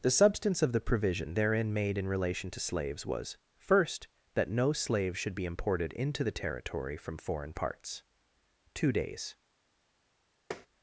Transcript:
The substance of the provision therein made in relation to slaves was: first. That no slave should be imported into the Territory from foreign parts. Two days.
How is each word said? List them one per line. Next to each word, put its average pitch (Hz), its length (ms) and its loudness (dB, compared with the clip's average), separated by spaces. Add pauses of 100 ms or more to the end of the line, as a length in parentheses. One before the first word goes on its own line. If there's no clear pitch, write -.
The 131 100 2
substance 202 520 4
of 131 80 2
the 117 100 2
provision 92 540 2
therein 110 380 2
made 104 240 0
in 95 100 -2
relation 95 440 0
to - 80 -10
slaves 73 460 -4
was: - 320 -4 (180)
first. - 520 2 (260)
That 101 160 2
no 123 220 2
slave 101 460 0
should 98 180 -4
be 95 80 -2
imported 85 480 0
into 139 320 -2
the 113 80 2
Territory 71 680 -4
from 80 200 -8
foreign 78 340 -4
parts. - 520 -6 (720)
Two 143 160 2
days. - 440 -4 (1500)